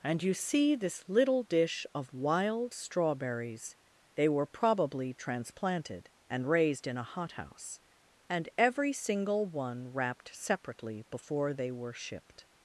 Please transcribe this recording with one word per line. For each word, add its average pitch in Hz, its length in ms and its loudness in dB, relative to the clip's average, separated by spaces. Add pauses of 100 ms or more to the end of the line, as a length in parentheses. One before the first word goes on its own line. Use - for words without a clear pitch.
And 160 200 0
you 185 100 2
see 294 420 4
this 202 320 -4
little 254 360 4
dish 165 520 2
of 139 200 -6
wild 196 640 0
strawberries, 127 1040 -2 (380)
they 151 140 4
were 147 180 4
probably 147 680 0
transplanted 123 960 -4 (180)
and 127 200 -2
raised 156 380 4
in 127 100 -4
a 123 60 -4
hothouse, - 800 -10 (480)
and 170 200 -2 (100)
every 262 340 4
single 208 540 0
one 127 420 -4
wrapped 127 460 -2
separately 113 760 -4
before 143 440 -2
they 127 180 -4
were 120 220 -8
shipped." - 520 -12 (180)